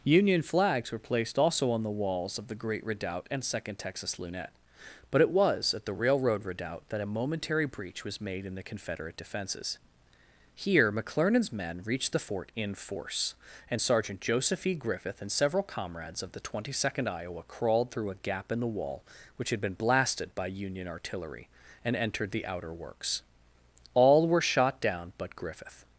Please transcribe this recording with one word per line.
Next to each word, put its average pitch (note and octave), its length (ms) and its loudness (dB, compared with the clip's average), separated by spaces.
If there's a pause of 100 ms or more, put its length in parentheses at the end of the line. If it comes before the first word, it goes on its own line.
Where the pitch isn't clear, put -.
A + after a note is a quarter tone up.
Union F3+ 380 6
flags D#3+ 500 2
were A2+ 80 -4
placed A#2 380 0
also C#3+ 320 4
on A2+ 140 2
the A2 60 -2
walls G2 500 -2
of G#2 80 -10
the A2 80 -6
Great F2+ 280 -4
Redoubt F#2+ 460 -4
and C3 160 -4
Second G#2+ 300 -4
Texas - 420 -8
Lunette, F2+ 360 -8 (580)
but C#3 100 6
it D3 80 8
was D#3+ 460 2
at - 100 -10
the G#2 80 -2
Railroad A#2+ 500 2
Redoubt F2+ 460 -6
that G#2+ 120 -2
a G2+ 40 -2
momentary D3 640 -2
breach - 360 -10
was G#2 160 -8
made F#2+ 280 -6
in F#2 80 -6
the F#2+ 80 -8
Confederate E2 520 -8
defenses. - 600 -8 (800)
Here, D3 360 6
McClernand's F3 600 2
men F2 320 -4
reached A#2+ 280 -2
the D#3+ 60 2
fort F#2+ 360 -6
in G#2 180 -2
force, - 600 -6 (340)
and A#2+ 100 -2
Sergeant A2 440 0
Joseph C3 440 0
E. F#3 80 2
Griffith F#2+ 480 -4
and G2+ 100 -6
several D3+ 320 2
comrades E2+ 600 -6
of F2+ 80 -10
the - 80 -12
Twenty A2+ 340 -6
second C3 360 0
Iowa E2+ 400 -6
crawled A#2 420 2
through G#2+ 180 -2
a F#2+ 60 -6
gap F#2+ 380 -4
in A#2 80 0
the A#2+ 60 0
wall, D2+ 360 -4 (320)
which - 140 -6
had A2+ 100 0
been G2 160 -2
blasted A#2+ 580 2
by F#2 140 -4
Union F#2+ 400 -6
artillery, E2 600 -8 (340)
and A#2+ 140 0
entered G#2+ 340 -2
the A2+ 140 -2
outer F2 280 -6
works. - 480 -8 (720)
All C#3+ 360 10
were E3+ 120 6
shot C3 380 2
down F2+ 380 0
but F#2 180 -6
Griffith. - 480 -10 (160)